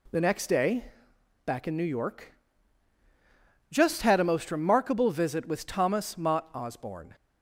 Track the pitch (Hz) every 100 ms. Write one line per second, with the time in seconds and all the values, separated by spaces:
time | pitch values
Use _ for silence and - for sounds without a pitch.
0 | - 165 175 202 - 156 143 240 - -
1 | _ _ _ _ - 127 170 156 170 123
2 | 147 - - _ _ _ _ _ _ _
3 | _ _ _ _ _ _ _ - 320 -
4 | 233 190 175 165 - 160 165 233 254 233
5 | 247 151 165 156 - 151 - 202 185 208
6 | - - 165 156 - 131 120 - 110 90
7 | 85 101 _ _